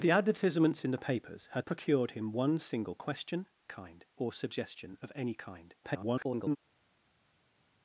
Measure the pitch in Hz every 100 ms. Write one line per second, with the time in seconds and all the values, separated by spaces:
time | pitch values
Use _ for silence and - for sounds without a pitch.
0 | 175 180 208 208 190 156 160 - 131 127
1 | - 123 - 85 - 127 - 165 - 139
2 | 120 113 110 113 135 160 - 120 95 87
3 | - - - 175 190 _ - - 87 85
4 | - _ 120 - 117 - 110 - 87 95
5 | - 147 123 110 - 90 85 - - 143
6 | 107 127 131 120 151 147 _ _ _ _
7 | _ _ _ _ _ _ _ _